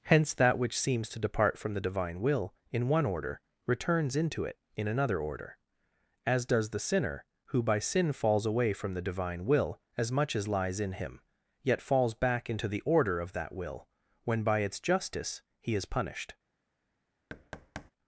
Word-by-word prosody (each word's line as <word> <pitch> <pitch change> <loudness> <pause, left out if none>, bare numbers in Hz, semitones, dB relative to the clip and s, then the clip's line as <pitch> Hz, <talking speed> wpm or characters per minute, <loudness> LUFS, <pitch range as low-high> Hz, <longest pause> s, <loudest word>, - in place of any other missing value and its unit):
Hence 155 -3 +6
that 125 -1 +6
which 125 -1 0
seems 115 -4 +1
to - - -8
depart 110 -1 +2
from 105 - -5
the 100 - -3
divine 90 -1 -3
will 125 -7 +1 0.2
in 120 0 0
one 155 +2 +4
order, 85 - -3 0.3
returns 140 +3 +1
into 155 0 0
it - - -8 0.2
in 105 0 -2
another 135 +6 +1
order; 75 -1 -7 0.7
as 125 0 +2
does 110 -4 +2
the 105 - -3
sinner, 195 - 0 0.2
who 125 - +1
by 110 -2 +3
sin 165 - +2
falls 105 -5 +2
away 110 -1 +2
from 100 -1 -5
the 90 - -3
divine 90 -1 -4
will 145 0 +3 0.2
as 120 0 0
much 145 +1 +1
as 105 -1 -1
lies 95 -1 0
in 100 -3 -2
him, 95 - -8 0.4
yet - - +2
falls 130 -4 +3
back 120 0 0
into 110 -1 -2
the 105 -1 -3
order 145 - +4
of 85 +2 -7
that - - -5
will, - - -8 0.4
when 115 -1 0
by 110 -1 +3
its 100 -1 -2
justice 185 +2 -1 0.2
he 115 - -2
is 95 -2 -1
punished. - - -4
115 Hz, 180 wpm, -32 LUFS, 100-130 Hz, 0.7 s, Hence